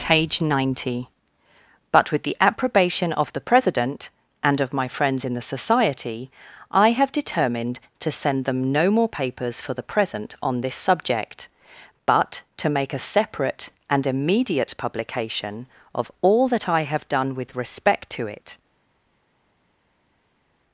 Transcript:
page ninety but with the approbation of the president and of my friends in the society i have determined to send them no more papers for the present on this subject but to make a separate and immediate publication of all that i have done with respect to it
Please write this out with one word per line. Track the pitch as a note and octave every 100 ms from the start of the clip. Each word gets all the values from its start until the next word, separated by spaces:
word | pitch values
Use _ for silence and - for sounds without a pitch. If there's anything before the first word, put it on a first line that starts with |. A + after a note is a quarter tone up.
page | - D#3+ D#3+ -
ninety | D#3+ C#3 C3+ B2+ B2+ B2 B2+ _ _ _ _ _ _ _ _
but | D#3 -
with | D3+
the | D3 -
approbation | - - B3+ G3+ F3+ - E3+
of | D3+ D3+
the | C3+
president | - F#4 - B2+ A#2+ C#3+ - _ _ _
and | D3 C#3+
of | C3
my | C#3 B2+
friends | - C#3+ C3
in | C3
the | A#2+
society | - C3 - A#3+ G3 C3+ B2 A2+ C3 - - - -
i | F#3+ G#3+
have | A#3 C#4
determined | D4+ C#4+ - C3 A#2+ A#2 B2 _ _
to | D#3
send | - D3+ C3+
them | C3 B2+ C3
no | C#3+ F3+
more | A3 A3+
papers | - C3 - B2 -
for | -
the | B2+
present | - - G3 G#2+ G#2+ -
on | - B2
this | B2+
subject | - - F3 - A#2 - - - _ _ - - _ -
but | C3 - - _ -
to | D#3
make | C#3+ C#3
a | C3+
separate | - G3+ G#3+ - C3 - - _ -
and | C#3 C3+
immediate | C3 D3 G#3+ B3+ D3 -
publication | - A#2+ A2 A2+ B2+ A2+ - G#2 G#2+ B2+ _ _
of | - A#2 _
all | F#3 A3 C4
that | A#3 -
i | E3
have | D3 D3+ -
done | C#3 C3+
with | C3 B2
respect | B2+ A#2+ - - - -
to | -
it | A2 G#2 - - _ _ _ _ _ _ _ _ _ _ _ _ _ _ _ _ _ _ _ _ _